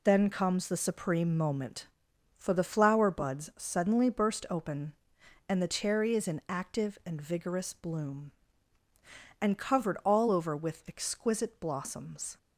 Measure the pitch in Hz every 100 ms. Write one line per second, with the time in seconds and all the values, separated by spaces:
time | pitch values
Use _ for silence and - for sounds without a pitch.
0 | - 196 202 - 185 185 - 175 - -
1 | - 170 170 160 156 139 127 - - _
2 | _ _ _ _ - 185 175 - 214 220
3 | 208 165 139 139 151 - - 185 175 233
4 | 254 - 214 - - 175 - 143 147 -
5 | _ _ - _ - 190 175 - 208 214
6 | 220 220 196 156 - 180 185 - 208 -
7 | - 156 147 175 175 180 180 - 170 160
8 | 147 139 143 _ _ _ _ _ _ _
9 | - - - _ 202 196 - 269 214 165
10 | 196 208 233 180 160 147 160 - - -
11 | - - 233 220 226 _ 165 139 - 135
12 | 151 151 - - _